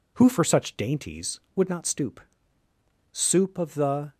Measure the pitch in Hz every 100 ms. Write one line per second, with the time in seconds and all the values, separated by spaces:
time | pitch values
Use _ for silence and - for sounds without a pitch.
0 | _ - 247 208 156 151 - - 104 147
1 | - 78 90 - _ - 185 175 - -
2 | 127 - - _ _ _ _ _ _ _
3 | _ - - 175 190 185 160 147 143 143
4 | 147